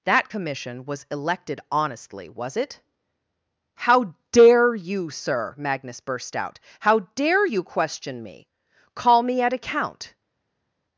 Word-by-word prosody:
That - - +3
Commission 135 - -8
was 140 -1 -9
elected 155 +1 -5
honestly, 125 -9 -4
was 125 +3 -10
it?" 280 - -5 0.9
"How 240 - +3 0.2
dare 240 0 +8
you, 190 -3 -6
sir!" 145 - -5
Magnus 135 -4 -6
burst 130 -2 -8
out. - - -6 0.2
"How 215 +1 +4
dare 355 +9 +3
you 190 - -1
question 145 -7 -5
me 105 -4 -19 0.5
call 240 -1 +5
me 250 +1 -1
at 245 +1 +1
account! 265 +4 -5
170 Hz, 125 wpm, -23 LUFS, -, 0.9 s, dare